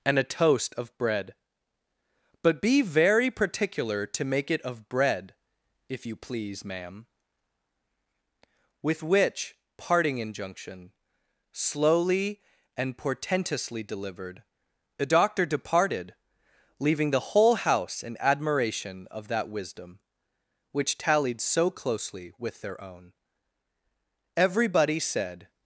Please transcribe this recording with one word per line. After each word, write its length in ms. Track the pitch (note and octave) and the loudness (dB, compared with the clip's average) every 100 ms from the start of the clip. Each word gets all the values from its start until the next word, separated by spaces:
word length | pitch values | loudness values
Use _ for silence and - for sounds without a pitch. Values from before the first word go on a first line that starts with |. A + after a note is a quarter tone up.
'And 140 | C#3 C#3 | 2 2
a 40 | |
toast 500 | C3 - E3 B2+ - | 0 2 4 4 0
of 200 | - A#2+ _ | -6 -10 _
bread. 380 | A#2 G#2+ F#2+ - _ _ _ _ _ _ _ _ _ _ | -2 -2 -4 -18 _ _ _ _ _ _ _ _ _ _
But 200 | E3 D3+ | 2 2
be 200 | G#3+ C#4 | 4 4
very 480 | A3 D3+ F3 A3 B3+ | 4 4 6 4 2
particular 800 | - G3 - G3+ - A#2 G#2 G#2 | 0 -4 0 -4 -2 -2 -2 -4
to 180 | - | -4
make 240 | C3+ C3+ C#3 | 0 -2 0
it 120 | D#3+ | -4
of 260 | C3 A#2+ G#2+ | -4 -10 -6
bread, 460 | B2+ C#3 G2 F#2 _ _ _ _ _ _ | 0 2 0 -6 _ _ _ _ _ _
if 180 | C3 A#2 | -8 -6
you 100 | G#2+ | -10
please, 480 | - A#2+ G#2 G2 | -6 -6 -6 -8
ma'am.' 440 | G2+ F#2 F2+ G2 A#2+ _ _ _ _ _ _ _ _ _ _ _ _ _ _ _ _ _ | -8 -10 -10 -14 -20 _ _ _ _ _ _ _ _ _ _ _ _ _ _ _ _ _
With 220 | D3+ D#3+ | -2 -2
which 540 | D#3+ G3 D#3+ - - _ _ - | 2 4 4 -2 -12 _ _ -20
parting 440 | - F3 D#3+ C3 | 2 2 2 -2
injunction, 720 | A2 G#2 F#2+ F#2+ - F#2+ F2+ _ _ _ _ _ _ | -6 -8 -10 -10 -14 -14 -18 _ _ _ _ _ _
slowly 920 | - - D3 D3 E3+ F3+ F#3+ G3+ G#3 _ _ _ - | -8 -6 2 4 4 4 0 -2 -6 _ _ _ -6
and 200 | C3 B2 | -6 -4
portentously 840 | C#3+ C3 - F#3 F3+ C#3 - A2+ | -4 -4 -2 -2 -2 -6 -6 -8
delivered, 600 | A2 G2+ G2 F#2 F#2 G2+ _ _ _ _ _ - | -6 -6 -6 -8 -12 -12 _ _ _ _ _ -6
the 80 | C#3 | 2
doctor 400 | D#3+ G#3 - E3 | 4 4 0 0
departed, 680 | D3 - E3+ F#3+ G#2+ F2+ - _ _ _ _ _ _ | -2 2 2 2 -2 -8 -18 _ _ _ _ _ _
leaving 320 | C#3+ D3+ D3+ | 0 2 2
the 200 | C3 - | 0 2
whole 240 | G#3 A3+ A#3 | 6 6 6
house 460 | E3 A#2+ F2+ - | 2 2 0 -10
in 140 | - A#2 | -10 -2
admiration 880 | C#3 C#3+ D3+ D3 A2+ - G2+ F#2+ F2+ | 0 2 0 0 0 -2 -10 -12 -12
of 200 | A2 G#2+ | -12 -4
that 220 | A2+ G2+ | -4 -4
wisdom 500 | G#2 F2+ - F2 F#2 _ _ _ _ _ _ _ | -6 -8 -12 -16 -18 _ _ _ _ _ _ _
which 280 | C#3+ C3+ - | -2 -2 -2
tallied 420 | - D3+ C3+ A#2 | 2 2 2 -2
so 300 | - - F3+ | -2 2 2
closely 600 | - C3+ A2 - F#2 F2 _ | 0 -4 -4 -4 -12 -14 _
with 240 | A2+ - | -8 -6
their 180 | G2+ F#2 | -10 -8
own. 320 | F#2+ F2+ F2+ _ _ _ _ _ _ _ _ _ _ _ _ | -12 -16 -20 _ _ _ _ _ _ _ _ _ _ _ _
Everybody 640 | - F#3 F#3 A#3 E3+ D3+ D#3 | 0 2 2 2 2 2 0
said 480 | - A#2 F#2 F2 - _ | -2 -4 -4 -10 -20 _